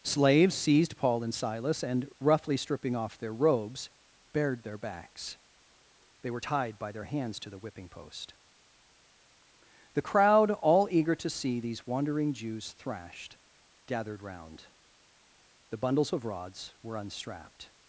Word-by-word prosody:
Slaves 145 +6 +6
seized 155 +2 +4
Paul 120 -3 +1
and 115 0 -4
Silas 115 +8 -2
and, 125 +2 -2
roughly 150 -1 +3
stripping 130 -2 -3
off 110 -2 -5
their 115 -1 -7
robes, 130 -2 +1 0.4
bared 140 -6 -1
their 105 -1 -10
backs. 90 -5 -10 0.8
They 125 - -6
were 120 0 -6
tied 120 -6 -3
by 105 -1 -8
their 105 -2 -10
hands 125 -7 -5
to 105 - -11
the 95 - -14
whipping 95 -4 -14
post. - - -13 1.6
The 145 - +1
crowd, 210 +1 +7
all 190 0 +5
eager 165 -1 +3
to 170 - -5
see 130 -6 -2
these 115 0 -7
wandering 145 +3 -1
Jews 110 -2 -8
thrashed, 90 -4 -11 0.5
gathered 110 -5 -6
round. 85 -5 -15 1.1
The 110 - -6
bundles 135 - +1
of 150 -10 -2
rods 95 -3 -9
were 115 -1 -9
unstrapped. 100 -2 -11
125 Hz, 140 wpm, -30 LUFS, 110-150 Hz, 1.6 s, crowd